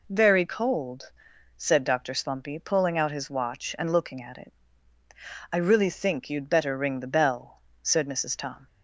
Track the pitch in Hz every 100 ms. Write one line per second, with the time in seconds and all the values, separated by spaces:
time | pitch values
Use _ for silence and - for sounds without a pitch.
0 | - 196 214 190 175 - 240 196 127 127
1 | - _ - - - _ - 151 135 127
2 | - - - 135 139 151 - 196 185 165
3 | 151 147 131 139 120 127 - - 165 170
4 | - - 123 - - _ _ _ _ _
5 | _ - - - - 175 175 220 196 -
6 | 202 131 - 147 139 165 147 135 139 131
7 | 127 156 147 123 127 - _ _ - 160
8 | 139 135 135 - 135 - 135 _